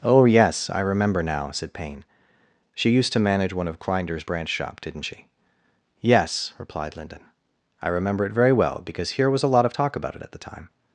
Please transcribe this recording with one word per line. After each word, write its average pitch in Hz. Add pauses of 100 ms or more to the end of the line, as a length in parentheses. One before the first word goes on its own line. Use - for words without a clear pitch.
'Oh 127
yes, 110
I 90
remember 98
now,' 73
said -
Payne. 73 (680)
'She -
used 123
to 120
manage 98
one 90
of 80
Grinder's 87
branch 82
shop -
didn't 76
she?' - (720)
'Yes,' 113
replied 78
Linden. 78 (640)
'I 85
remember 98
it 104
very 120
well 90
because 85
here 135
was 135
a 143
lot 123
of 117
talk 143
about -
it -
at -
the -
time. - (240)